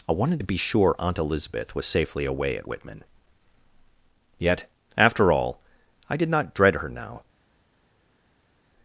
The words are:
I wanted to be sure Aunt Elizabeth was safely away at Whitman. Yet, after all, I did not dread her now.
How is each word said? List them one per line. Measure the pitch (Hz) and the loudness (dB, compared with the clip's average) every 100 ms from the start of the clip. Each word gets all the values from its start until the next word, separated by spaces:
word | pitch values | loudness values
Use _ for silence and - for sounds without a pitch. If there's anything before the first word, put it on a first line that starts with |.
| - | -2
I | |
wanted | - 135 165 | 0 0 -2
to | |
be | 95 90 | -2 -4
sure | - 113 92 - | 0 4 4 2
Aunt | 87 87 | -2 -2
Elizabeth | 76 76 - 58 - | -2 -2 -4 -8 -8
was | 73 | -6
safely | - 87 76 73 | -2 0 -2 -4
away | 69 67 69 53 | -4 -2 -4 -4
at | 50 | -8
Whitman. | 55 60 52 - _ _ _ _ _ _ _ _ _ _ _ _ _ | -12 -12 -20 -20 _ _ _ _ _ _ _ _ _ _ _ _ _
Yet, | 87 90 - _ _ - | 0 0 -6 _ _ 4
after | 113 - 95 | 4 6 4
all, | 71 62 - _ _ _ _ _ | 4 -2 -8 _ _ _ _ _
I | 156 | -4
did | 160 | -2
not | 156 - | -2 -4
dread | - 196 156 | 4 4 4
her | 76 | -8
now. | 120 110 113 _ _ _ _ _ _ _ _ _ _ _ _ _ _ _ _ | -10 -14 -16 _ _ _ _ _ _ _ _ _ _ _ _ _ _ _ _